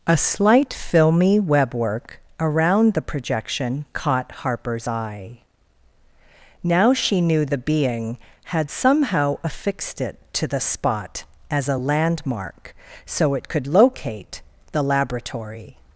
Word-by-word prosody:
A 165 0 +5
slight 230 - +4
filmy 170 +5 +4
webwork 125 - 0 0.2
around 165 +8 +3
the - - -2
projection 130 0 -4
caught 130 -4 -1
Harper's 120 -2 -5
eye. 115 -1 -7 1.2
Now 185 +9 +5
she 205 -7 +1
knew 160 -3 +2
the 140 0 -2
Being 125 -4 -2 0.3
had 155 -4 -2
somehow 230 - +2
affixed 195 +4 -5
it - - -4 0.2
to - - 0
the - - -3
spot - - -2 0.3
as 145 -2 -1
a 140 - +1
landmark, 145 - -3 0.3
so 145 -2 +1
It 135 - -5
could 145 -4 -3
locate 170 - +2 0.3
the 150 - 0
laboratory. 120 -5 -3
145 Hz, 115 wpm, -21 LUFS, 120-170 Hz, 1.2 s, A